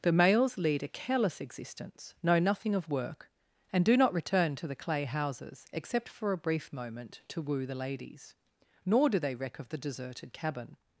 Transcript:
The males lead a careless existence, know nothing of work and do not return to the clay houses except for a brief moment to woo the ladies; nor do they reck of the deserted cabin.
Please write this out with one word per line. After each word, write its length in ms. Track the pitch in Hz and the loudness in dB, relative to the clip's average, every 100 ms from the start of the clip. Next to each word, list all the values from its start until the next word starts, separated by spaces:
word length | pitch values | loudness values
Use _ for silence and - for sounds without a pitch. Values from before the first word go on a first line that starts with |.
The 100 | 180 | 4
males 460 | 170 180 214 254 - | 6 6 6 2 2
lead 240 | 165 147 | 0 0
a 60 | 143 | -4
careless 520 | - - 254 202 - | -8 -2 0 0 -2
existence, 760 | 135 - - - - - - - | -12 -10 -12 -10 -14 -14 -20 -2
know 160 | 170 170 | 4 6
nothing 340 | 180 202 214 | 4 0 0
of 160 | 202 160 | -2 0
work 400 | 139 123 - - _ _ _ _ | -2 -2 -8 -18 _ _ _ _
and 140 | 185 | 2
do 100 | 180 | 6
not 180 | 247 262 | 6 6
return 420 | 180 - 190 165 139 | 2 0 2 2 0
to 100 | 151 | -6
the 80 | |
clay 300 | 139 - 147 | -6 -2 -2
houses 600 | 139 147 147 127 135 143 - | -2 -2 -2 -4 -10 -14 -8
except 380 | - - 240 233 | -8 -2 -4 -4
for 220 | - 208 | -4 -2
a 60 | 180 | 0
brief 360 | 165 160 - | 0 -2 -2
moment 480 | 139 120 113 120 - - | -8 -8 -8 -12 -16 -8
to 120 | - | -6
woo 240 | 147 139 | -2 -2
the 100 | 131 | -2
ladies; 600 | 131 131 135 123 139 - _ _ _ _ _ | -4 -4 -6 -10 -14 -20 _ _ _ _ _
nor 260 | 185 226 285 | 2 4 6
do 100 | 202 | 2
they 160 | 143 | 0
reck 240 | 123 131 - | -2 -6 -6
of 100 | 139 | -8
the 80 | 147 | -6
deserted 560 | 147 131 127 127 139 | -6 -6 -8 -10 -14
cabin. 440 | - 160 135 117 - _ _ | -4 -4 -4 -10 -16 _ _